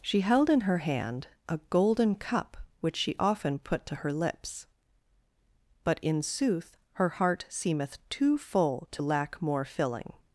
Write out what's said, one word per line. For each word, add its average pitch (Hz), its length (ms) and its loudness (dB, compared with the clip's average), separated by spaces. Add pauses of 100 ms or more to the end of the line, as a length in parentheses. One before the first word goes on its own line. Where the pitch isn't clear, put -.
She - 200 0
held 247 280 4
in 294 120 6
her 190 180 0
hand 127 480 -4 (200)
a 160 120 -4 (100)
golden 214 460 4
cup - 420 -4 (220)
which 165 160 -2
she - 220 -4
often 185 400 0
put - 280 -4
to 143 100 -8
her 147 160 -4
lips; - 540 -4 (1160)
but 160 180 0
in 156 220 0
sooth 196 540 -2 (160)
her 180 160 2
heart 180 400 0
seemeth 151 500 -2 (100)
too 285 300 2
full 151 540 0
to 151 100 -6
lack 147 400 -2
more 143 240 0
filling. 127 480 -4 (240)